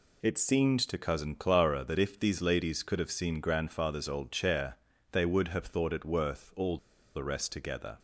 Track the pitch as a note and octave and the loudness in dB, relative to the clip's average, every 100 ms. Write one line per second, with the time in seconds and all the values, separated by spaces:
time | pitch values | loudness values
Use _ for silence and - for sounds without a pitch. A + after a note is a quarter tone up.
0 | _ _ A2+ G#2+ - C3+ C3+ B2+ - F#2+ | _ _ -2 -2 2 4 4 4 0 -4
1 | - D#2+ D2+ D2 - F2+ D#2+ C#2 C2 D#2+ | -2 -2 -2 -4 4 6 6 2 0 2
2 | G2 - G#2+ E2+ F2 F2 E2 D#2 - F2+ | 2 2 0 2 2 2 2 -4 -4 -2
3 | E2+ - F2 D#2+ E2 D#2+ D#2+ - D#2+ D2+ | -2 -2 -2 -2 0 0 -2 -2 -2 -2
4 | D2+ C#2+ C2 - F#2+ D#2 C2+ - _ _ | -4 -6 -6 -2 0 0 -2 -10 _ _
5 | _ F#2+ F2 F#2+ E2+ F2 - F2 E2 D#2 | _ 0 2 2 0 -4 -4 -2 0 -2
6 | D#2 E2+ D2 C#2 - - F#2 E2 _ _ | -2 0 0 -4 -14 -4 -2 -2 _ _
7 | _ D#2 C#2 C#2 - - C#2 C2 G#1+ A1 | _ -8 -6 -4 -6 -8 -8 -8 -10 -14